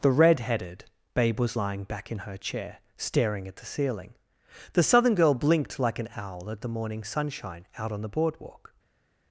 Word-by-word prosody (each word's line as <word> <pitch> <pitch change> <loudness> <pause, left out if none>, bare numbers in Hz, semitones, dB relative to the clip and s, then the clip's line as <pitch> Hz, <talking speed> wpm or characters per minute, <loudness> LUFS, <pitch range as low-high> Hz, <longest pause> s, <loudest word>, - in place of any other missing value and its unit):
The 140 - +6
red 160 +3 +8
headed 105 -6 -4 0.3
Babe 115 -2 +2
was 120 -1 0
lying 100 -2 -2
back 100 0 -8
in 115 - -5
her 100 -1 -9
chair, 95 - -6 0.2
staring 100 -3 0
at - - -16
the - - -15
ceiling. 125 -10 -3 0.6
The 175 - +6
Southern 240 +4 +7
girl 160 -6 +6
blinked 145 +3 +2
like 120 -3 0
an 115 -1 -4
owl 95 -1 -8
at 110 -1 -7
the 125 - -5
morning 110 -1 -5
sunshine 105 - -5
out 110 -1 -4
on 105 -1 -5
the 110 - -5
boardwalk. 160 +7 -4
115 Hz, 185 wpm, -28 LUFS, 100-140 Hz, 0.6 s, red